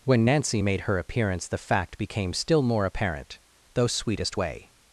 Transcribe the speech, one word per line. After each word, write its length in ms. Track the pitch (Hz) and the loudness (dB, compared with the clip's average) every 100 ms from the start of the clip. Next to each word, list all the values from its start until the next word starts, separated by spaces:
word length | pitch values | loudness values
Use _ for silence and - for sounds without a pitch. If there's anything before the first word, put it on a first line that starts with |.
When 220 | - 123 | 4 4
Nancy 400 | 113 147 - 110 | 6 4 2 0
made 220 | 98 95 | 0 0
her 160 | - 95 | 0 -2
appearance 500 | - 123 104 90 - | -2 -2 -2 -2 -4
the 80 | 92 | -8
fact 400 | - 107 - - | 0 0 0 -6
became 380 | 107 - 92 | -6 -4 -4
still 280 | 85 - 160 | -4 2 2
more 220 | 127 113 | 4 2
apparent, 540 | 95 - 101 76 - - _ _ _ | 0 0 -2 -4 -10 -20 _ _ _
though 140 | - 123 | 0 0
sweetest 500 | - - 101 85 | 0 -4 -2 -2
way. 380 | - 85 58 - _ _ | -2 -4 -6 -16 _ _